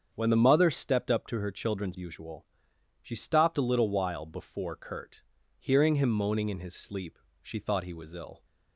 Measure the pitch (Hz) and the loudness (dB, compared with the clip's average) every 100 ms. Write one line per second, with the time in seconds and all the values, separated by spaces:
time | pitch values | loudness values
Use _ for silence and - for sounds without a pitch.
0 | _ - 113 117 123 156 175 - - 127 | _ -2 2 6 6 6 4 0 0 0
1 | - 117 - 113 101 - 113 101 98 87 | 2 -2 0 -4 -4 -4 -4 -2 -4 -6
2 | 87 - 80 78 _ _ _ _ _ _ | -10 -10 -12 -14 _ _ _ _ _ _
3 | - 117 - 156 165 - 123 123 110 101 | -10 -8 2 4 4 2 0 2 2 2
4 | 92 80 82 85 - - 87 80 - 82 | 0 -4 -8 -10 -10 -8 -6 -8 -10 -10
5 | - - _ _ _ _ - 135 156 147 | -10 -20 _ _ _ _ 2 4 4 4
6 | 135 107 101 107 107 92 90 - - 101 | 2 2 2 0 -2 -4 -8 -10 -8 -8
7 | 87 _ _ _ - 107 - 101 90 82 | -8 _ _ _ -10 -8 -2 -2 -2 -10
8 | 80 85 78 - _ _ _ | -10 -12 -12 -16 _ _ _